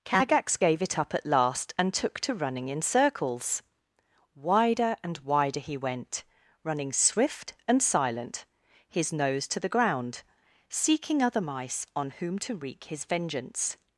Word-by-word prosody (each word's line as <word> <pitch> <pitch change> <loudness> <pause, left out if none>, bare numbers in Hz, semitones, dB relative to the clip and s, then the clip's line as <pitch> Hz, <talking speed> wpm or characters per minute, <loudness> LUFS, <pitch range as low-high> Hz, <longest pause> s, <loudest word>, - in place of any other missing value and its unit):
Kagax 295 +2 +4
gave 160 -3 +3
it 185 - -1
up 155 - -2
at - - -2
last 130 -4 +2
and 185 +1 +2
took - - -1
to 265 - -1
running 130 - -4
in 145 +3 -4
circles. 170 - +2 0.7
Wider 225 - +3
and 170 -1 -6
wider 145 0 +1
he 145 0 -7
went, 125 -2 -5 0.4
running 145 -4 -4
swift 240 - +3
and 255 +3 +5
silent, 120 - +1 0.4
his 165 -2 -1
nose 140 -3 0
to - - -1
the 190 - -3
ground, 170 - 0 0.5
seeking 310 -2 +2
other 245 -2 +2
mice 130 -7 -5
on 140 -1 -3
whom 175 +7 -5
to 240 +4 -5
wreak 135 -9 -11
his 155 -4 -8
vengeance. 170 -4 -3
155 Hz, 150 wpm, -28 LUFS, 135-220 Hz, 0.7 s, and